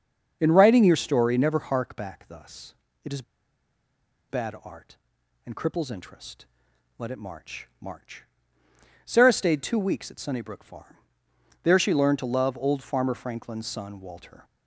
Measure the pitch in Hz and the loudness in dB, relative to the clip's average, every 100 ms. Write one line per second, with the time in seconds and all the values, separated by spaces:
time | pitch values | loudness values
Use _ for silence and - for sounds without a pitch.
0 | _ _ _ _ 160 170 214 247 196 160 | _ _ _ _ 4 8 8 8 6 4
1 | - 131 117 123 151 151 - 131 123 - | 2 2 2 2 2 0 -2 -4 -4 -10
2 | 98 - - 82 - - - _ _ _ | -12 -12 -20 -20 -20 -20 -20 _ _ _
3 | 143 139 - _ _ _ _ _ _ _ | -10 -10 -12 _ _ _ _ _ _ _
4 | _ _ _ 127 113 98 - 82 _ - | _ _ _ -6 -6 -10 -16 -18 _ -20
5 | _ _ _ _ - 113 156 175 135 98 | _ _ _ _ -14 -6 -6 -4 -8 -10
6 | - - - - _ _ _ _ _ - | -12 -20 -20 -20 _ _ _ _ _ -12
7 | 117 120 98 80 - - - _ 95 85 | -10 -10 -12 -14 -16 -18 -18 _ -14 -14
8 | _ - _ _ _ _ _ _ _ _ | _ -20 _ _ _ _ _ _ _ _
9 | - 233 247 - 175 147 - 226 196 143 | 0 6 6 6 0 0 -2 -2 -2 -4
10 | - - - 123 110 98 _ 82 - _ | -8 -12 -6 -6 -8 -14 _ -20 -20 _
11 | _ _ _ _ _ _ 165 180 214 151 | _ _ _ _ _ _ 2 4 4 2
12 | 139 143 127 127 131 123 139 143 - 131 | 2 2 -2 0 -2 -2 -2 -2 -4 -2
13 | 131 120 127 117 - 110 110 - 101 101 | -2 -4 -8 -10 -10 -10 -8 -10 -10 -12
14 | 95 87 - - _ _ | -16 -16 -20 -20 _ _